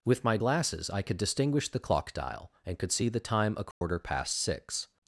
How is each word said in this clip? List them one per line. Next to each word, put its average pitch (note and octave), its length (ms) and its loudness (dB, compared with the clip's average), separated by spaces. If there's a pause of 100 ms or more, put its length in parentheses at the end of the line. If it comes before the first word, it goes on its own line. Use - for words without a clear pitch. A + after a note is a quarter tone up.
With B2 200 4
my A2 140 4
glasses C3 540 0
I G2 120 -2
could F#2+ 160 0
distinguish C#3 500 0
the - 140 -4
clock - 320 0
dial, - 400 -8 (120)
and F2+ 140 -4
could F2+ 140 -2
see A#2+ 160 2
the A2+ 100 0
time G#2+ 380 2
a G2+ 80 -4
quarter F2 340 -2
past - 380 -4
six. - 520 -4 (180)